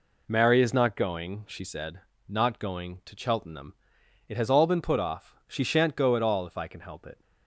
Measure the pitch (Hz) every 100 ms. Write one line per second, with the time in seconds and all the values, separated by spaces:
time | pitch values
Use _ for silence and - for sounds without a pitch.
0 | _ _ - 113 117 123 123 127 120 -
1 | 98 85 87 101 107 - 92 78 80 90
2 | _ _ - 104 120 110 104 90 90 92
3 | - 104 127 113 82 76 71 _ _ _
4 | _ _ _ 110 113 139 165 175 - 131
5 | 87 80 - _ _ - 127 156 160 143
6 | 131 120 113 101 90 - 82 85 - 76
7 | 76 - _ _